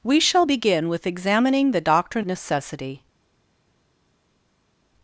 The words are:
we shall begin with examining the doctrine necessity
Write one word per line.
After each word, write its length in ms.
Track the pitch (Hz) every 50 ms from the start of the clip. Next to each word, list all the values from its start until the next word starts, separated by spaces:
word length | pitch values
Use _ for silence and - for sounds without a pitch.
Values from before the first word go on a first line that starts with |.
| _
we 160 | 220 277 311
shall 280 | 311 - - 359 349
begin 420 | 285 285 240 - 214 180 156 160
with 180 | 165 170 170 -
examining 640 | - 175 185 180 196 202 220 247 262 262 277 277 277
the 100 | 226 175
doctrine 440 | 160 160 156 170 180 - - 233 208
necessity 760 | 180 185 - - - 156 143 - - - 139 139 135 135 135 _ _ _ _ _ _ _ _ _ _ _ _ _ _ _ _ _ _ _ _ _ _ _ _ _ _ _ _ _ _ _ _ _ _ _ _ _ _ _ _